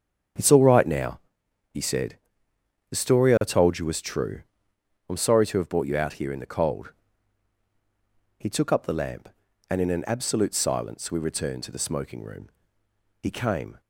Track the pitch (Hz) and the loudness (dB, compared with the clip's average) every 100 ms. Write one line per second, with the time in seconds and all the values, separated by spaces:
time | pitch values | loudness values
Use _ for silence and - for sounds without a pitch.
0 | _ _ _ - - 143 131 123 78 71 | _ _ _ -2 6 8 8 6 4 -2
1 | 62 62 _ _ _ _ _ 73 - 65 | -4 -10 _ _ _ _ _ -8 -4 -4
2 | 62 - _ _ _ _ _ _ _ - | -4 -10 _ _ _ _ _ _ _ -8
3 | - 127 131 120 - - 87 85 80 80 | 2 4 4 4 2 4 4 4 -4 -6
4 | - 78 57 50 - _ _ _ _ _ | -6 -6 -6 -8 -16 _ _ _ _ _
5 | - 92 - 113 107 101 85 87 67 73 | -10 -4 4 4 4 0 0 -2 0 -2
6 | 73 - 69 67 62 - 80 52 - _ | -4 -4 -6 -6 -8 -2 -2 -2 -12 _
7 | _ _ _ _ _ _ _ _ _ _ | _ _ _ _ _ _ _ _ _ _
8 | _ _ _ _ 107 - 151 147 - 80 | _ _ _ _ -6 -2 0 0 0 -4
9 | 67 55 - _ _ _ _ 92 90 87 | -4 -8 -16 _ _ _ _ 0 0 0
10 | - 120 - 117 101 - - 64 55 55 | -2 -4 -2 0 0 0 -2 -2 -4 -10
11 | - 82 78 - 71 64 - 67 - 76 | -6 -4 -4 -4 -6 -6 -10 -8 -6 -4
12 | 69 62 53 50 50 _ _ _ _ _ | -6 -12 -12 -14 -18 _ _ _ _ _
13 | _ _ - - 123 85 53 57 | _ _ -8 -2 -2 -2 -6 -14